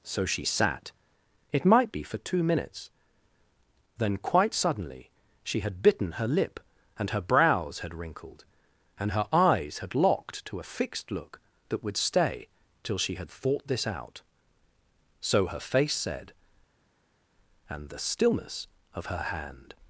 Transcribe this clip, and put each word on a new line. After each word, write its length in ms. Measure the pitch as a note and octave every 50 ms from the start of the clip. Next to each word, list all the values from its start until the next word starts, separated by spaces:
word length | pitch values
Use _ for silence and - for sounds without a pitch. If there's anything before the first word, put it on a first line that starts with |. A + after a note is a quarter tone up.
| _
So 220 | - - G#2 F#2+
she 200 | F2+ - - -
sat, 460 | - - - A2+ F#2 C2+ - _ - _ _ _ _ _ _ _ _ _ _ _ _
it 140 | - C#3 -
might 260 | F#3 G#3+ B3 B3+ G#3
be 120 | - D#2 D2
for 140 | - -
two 260 | G#2 _ - - F3+ E3
minutes. 460 | E3 E3+ D3+ C#2 - - - - - _ _ _ _ _ _ _ _ _ _ _ _ _ _ _ _ _ _ _ _ _
Then, 200 | - A2+ G#2 G2+
quite 360 | F#2+ - - - F3 G2+ - -
suddenly, 580 | - - F3 C#3+ G#2 F2 C#2+ B1+ B1+ B1 _ _ _ _ _ _ _ _
she 160 | - - A2+
had 240 | E2+ - F#2 F2+ G#2
bitten 300 | - G3 - G#2 E2+ E2
her 140 | - A2+
lip 320 | A2+ C#3 F#3+ - - _ - _ _ _ _ _ _ _
and 140 | - G#2+ G2
her 100 | G#2+ G#2
brows 580 | F2+ - B2+ C3+ E3 D#3+ C3 F#2 D#2+ D2 D2+ -
had 140 | - F2 E2+
wrinkled. 520 | E2 E2+ D#2+ D#2 - - - - - - _ _ _ _ _ _ _ _ _ _ -
And 140 | G2+ G#2 F2+
her 120 | G#2+ G#2 - -
eyes 460 | E3+ F#3+ F3+ C3 F#2 D2 D2+ - -
had 160 | - F2+ -
locked 500 | C3 E3+ F#3+ - - - - - - _
to 140 | - - F2+
a 100 | E2 -
fixed 400 | - - C4 - - - - -
look 300 | G#2 E2+ D2+ - - - _ _ _ _ _ _
that 140 | A2 G#2 -
would 140 | G#2 G2+
stay 520 | - - - - F3+ E3 A#2 C2+ A#1+ G#1 _ _ _ _ _ _ _ _
till 160 | - G#2 F#2
she 160 | - - F#2
had 140 | F2 F2 -
thought 380 | - - - B2+ C#3 - _
this 200 | C3 C3 A#2 -
out. 340 | A#2 F#2 C#2 A1+ - _ - _ _ _ _ _ _ _ _ _ _ _ _ _ _ _ _ _ _ _ _
So 280 | - - - G#2 F#2+
her 120 | E2 - C#2+
face 340 | - - - C3 D3 D3+ -
said, 400 | - - F#2+ D2 C2 F#2+ - - _ _ _ _ _ _ _ _ _ _ _ _ _ _ _ _ _ _ _ _ _ _ _ _ _ _ -
and 200 | - D2 D2 C#2
the 100 | C#2+ -
stillness 680 | - - - - A3+ A#3+ F3+ G#2 - - - - - _ _ _ _ _ -
of 140 | F2+ -
her 240 | - F#2 F2 E2 -
hand. 440 | G2 D#2+ D2 C#2 C#2 C2 C2+ C2+ - _ -